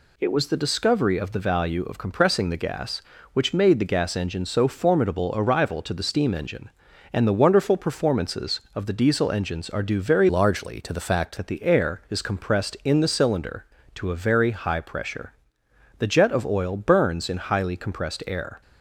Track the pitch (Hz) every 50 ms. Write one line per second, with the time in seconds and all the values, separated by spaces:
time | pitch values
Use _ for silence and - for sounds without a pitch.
0 | _ _ _ _ - - - 147 147 - 160 160 151 143 - - - 220 240 202
1 | 135 101 92 87 101 95 - 101 95 101 90 87 85 85 82 87 - - - -
2 | - 95 - - 95 95 - - 98 87 85 85 - 82 87 - - - - -
3 | _ - - - - _ _ - 135 - - 175 202 196 160 110 101 90 98 90
4 | 85 90 - 92 90 90 90 92 90 - - 120 123 135 - - - 170 180 160
5 | 120 98 80 90 90 90 - 107 107 113 127 160 156 - 82 78 - - 95 85
6 | 92 - - 156 147 127 92 78 73 - - - - - _ _ _ _ - -
7 | - - - - 120 110 98 101 139 170 190 196 - - 196 180 - 165 - -
8 | - 156 135 107 87 - - - - - - - _ _ _ 107 101 104 98 110
9 | 120 143 147 - 151 - - 104 95 - 87 82 - - - 104 101 98 104 98
10 | 95 110 160 185 196 185 - 90 101 104 98 - - - 58 55 - - 85 85
11 | - - 95 87 82 - - - 101 - 98 - - 170 175 131 85 78 80 -
12 | _ _ 104 95 - - 101 92 - - 110 98 95 - - - _ 131 143 156
13 | 156 160 - - 143 120 107 90 80 - - - - _ _ _ _ - _ -
14 | - 90 87 82 92 110 113 117 117 120 110 - - 98 82 82 - - - -
15 | - - - - - - _ _ _ _ _ _ _ _ _ _ _ _ _ _
16 | 123 107 - 156 190 240 - 127 - - 104 98 90 90 95 101 104 - 175 196
17 | 151 92 82 85 - - 90 90 - - 104 98 95 90 90 90 - 104 92 -
18 | 87 80 - - - - 95 87 - - - - _ _ _ _